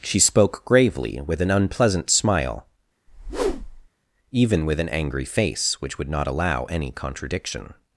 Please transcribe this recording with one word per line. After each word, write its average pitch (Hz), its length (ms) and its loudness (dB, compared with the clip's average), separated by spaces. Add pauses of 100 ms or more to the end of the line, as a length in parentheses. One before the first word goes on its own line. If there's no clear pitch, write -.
She - 160 -2
spoke - 460 4
gravely 69 560 4
with 80 200 -2
an 90 100 2
unpleasant 98 580 2
smile, 69 560 0 (1700)
even 110 340 4
with 78 140 0
an 82 100 -2
angry 67 360 -2
face - 560 -2
which - 180 -8
would 69 100 -6
not 73 180 -2
allow 69 380 -2
any 76 260 -4
contradiction. - 840 -10 (220)